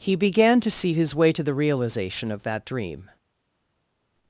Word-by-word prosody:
He 195 - +1
began 220 +5 +4
to 220 -1 -2
see 180 -4 -2
his 160 -3 0
way 160 +1 +4
to 160 +1 -4
the 145 -1 -2
realization 120 -7 -3
of 105 0 -9
that 110 -1 -6
dream. 120 -9 -9
150 Hz, 170 wpm, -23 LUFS, 115-185 Hz, -, began